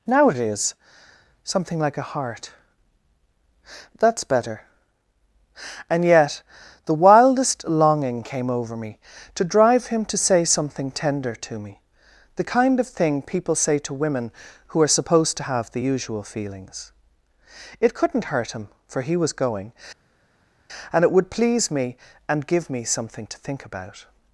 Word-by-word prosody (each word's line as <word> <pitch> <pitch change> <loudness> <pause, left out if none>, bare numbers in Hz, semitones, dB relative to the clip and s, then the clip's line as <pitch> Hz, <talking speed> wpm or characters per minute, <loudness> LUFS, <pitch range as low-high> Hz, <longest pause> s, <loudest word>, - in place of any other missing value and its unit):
Now 270 +3 +6
it - - -3
is" 110 -4 -1 0.7
something 180 -3 -3
like 150 -2 -2
a - - -8
heart." - - -8 1.5
That's 230 +1 +3
better. 115 -5 -2 1.3
And 170 +1 +2
yet 165 -4 +5 0.4
the 160 - 0
wildest 245 +9 +7
longing 150 -7 +2
came 125 +2 -6
over 120 -2 -4
me 110 -1 -11 0.4
to 195 - -1
drive 220 +6 +5
him 225 -2 -3
to 205 - -4
say 180 -2 +4
something 150 -4 0
tender 140 -4 -4
to 115 0 -11
me: 100 -1 -16 0.5
the 180 - -3
kind 255 +6 +2
of 250 - 0
thing 160 - -1
people 170 +3 -4
say 155 -1 +2
to 145 0 -8
women 135 -5 -4 0.4
who 160 - 0
are 150 - +5
supposed 165 -2 +2
to - - -6
have 120 -6 -5
the 120 - -6
usual 125 -4 -4
feelings. 100 -2 -12 0.9
It 235 0 +2
couldn't 285 -9 -2
hurt 120 -5 -4
him, 110 -4 -12 0.2
for 135 - -6
he 165 +6 -2
was 155 -5 0
going, 110 -5 -5 1.2
and 165 0 +3
it - - +4
would 185 0 +3
please 235 -4 +1
me 125 -4 -4 0.3
and 150 -2 -2
give 175 -2 -1
me 125 -3 -6
something 115 -1 -4
to - - -12
think 140 -2 -11
about. 95 -2 -14
150 Hz, 155 wpm, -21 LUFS, 120-180 Hz, 1.5 s, wildest